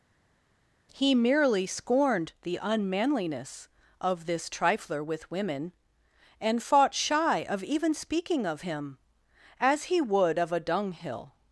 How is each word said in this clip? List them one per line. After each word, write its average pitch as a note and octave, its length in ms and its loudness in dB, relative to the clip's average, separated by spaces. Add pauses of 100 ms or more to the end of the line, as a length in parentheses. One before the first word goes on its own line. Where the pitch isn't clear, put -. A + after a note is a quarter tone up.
(920)
He C#4 220 2
merely A#3+ 540 4
scorned A#3+ 640 0 (100)
the F3 180 -4
unmanliness G3 1080 -2 (320)
of F3+ 260 -2
this E3+ 240 -4
trifler E3+ 540 0
with D#3 260 -6
women, E3+ 420 -4 (680)
and A3+ 200 0
fought C#4 340 4
shy D4+ 500 0
of G3 180 -4
even D#4 320 0
speaking D#4 500 -2
of E3 180 -4
him, D3 380 -6 (640)
as C#4 260 2
he F4+ 140 2
would G3 380 2
of E3+ 160 0
a E3+ 80 -2
dunghill. E3 720 -4 (180)